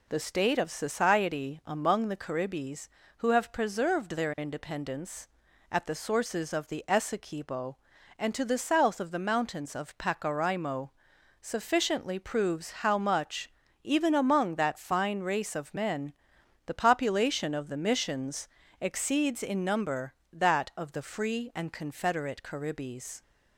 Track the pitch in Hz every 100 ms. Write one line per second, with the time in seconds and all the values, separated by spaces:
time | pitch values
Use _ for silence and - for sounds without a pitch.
0 | _ 151 - 185 208 277 170 - 147 -
1 | 180 214 185 151 135 156 - 156 156 202
2 | 220 190 - 156 190 175 135 147 - _
3 | - _ 233 233 226 - 214 202 294 359
4 | 185 160 160 147 151 151 - 147 139 135
5 | 175 - - _ _ _ _ 175 - 156
6 | - 220 233 175 160 156 - 156 - 202
7 | - 214 - 151 151 131 127 135 _ -
8 | - - 220 220 240 247 - 320 254 -
9 | 170 175 190 226 233 170 147 131 147 -
10 | 190 165 156 147 170 185 151 135 139 _
11 | _ _ _ _ - 226 - 339 - 311
12 | 180 185 - 233 190 165 - - 220 208
13 | 202 180 151 - - _ _ _ - 302
14 | 330 302 262 294 202 160 151 - - 180
15 | 202 202 185 208 208 156 147 190 214 151
16 | 143 - _ _ _ _ - - 233 240
17 | 233 196 247 - 160 147 147 143 180 247
18 | - 135 135 147 - _ _ _ 185 -
19 | - 277 294 240 - 196 185 214 185 131
20 | 131 _ _ 165 180 151 135 - 151 151
21 | - - 220 226 240 - 165 - 151 -
22 | 180 170 143 123 - 147 151 151 131 123
23 | - - _ _ _